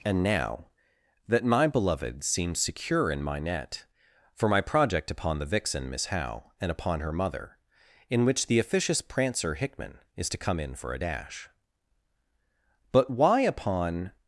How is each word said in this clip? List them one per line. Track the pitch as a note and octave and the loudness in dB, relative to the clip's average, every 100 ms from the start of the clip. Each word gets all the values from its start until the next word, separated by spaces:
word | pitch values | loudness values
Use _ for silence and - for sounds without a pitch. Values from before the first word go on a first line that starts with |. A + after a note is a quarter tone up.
And | G#2+ F#2+ | 2 2
now, | F#2+ G2 A1+ A1+ - _ _ _ _ _ - | 4 2 0 -6 -14 _ _ _ _ _ 0
that | A2+ | 2
my | A#2+ A#2+ D#3 | 4 4 4
beloved | C#3 F#2+ D2 B1+ B1+ | 2 2 0 -4 -6
seems | - - F2 E2+ | -4 -2 -2 -2
secure | - - - E3 G#2 | -4 -6 -2 0 0
in | C#2+ | -2
my | D2 D2 | -4 -4
net, | D#2+ E2+ B1 - - _ _ _ _ | -4 -4 -6 -12 -14 _ _ _ _
for | - A2 | -2 2
my | G2 | 2
project | - D3+ C#3 F2 - | 2 2 4 2 -2
upon | - E2 D2+ | -4 0 0
the | |
vixen | D2 G#2+ - D2 C2 | 0 -2 -2 -6 -6
Miss | C2 - | -6 -4
Howe, | F#2 B1+ A1 - _ | -4 -4 -8 -14 _
and | F#2 | -4
upon | D#2+ F#2 D#2+ | -2 -2 -2
her | D#2 | -2
mother: | D#2+ F#2+ - - _ _ _ _ _ _ | -2 -2 -4 -12 _ _ _ _ _ _
in | A#2+ | 2
which | A#2+ C3+ - | 4 2 2
the | A#2 | 2
officious | - F#3+ - - | 4 0 2 -2
prancer | - - C3 - E2+ | -2 -2 0 0 -4
Hickman | D2 C#3 - - - _ - | -4 -6 -6 -12 -12 _ -8
is | F2 | -6
to | - | -4
come | - E2+ | -2 -2
in | C#2+ | -4
for | B1+ B1 | -8 -8
a | B1+ | -4
dash. | F2 C2+ - - - _ _ _ _ _ _ _ _ _ _ _ _ _ _ | -4 -6 -10 -16 -18 _ _ _ _ _ _ _ _ _ _ _ _ _ _
But | B3+ C4 | 4 4
why | A#2+ D#3 B3 | 4 4 6
upon | A#3+ - G#2+ F#2 F2 E2+ F2+ _ | 2 0 -2 0 0 -2 -6 _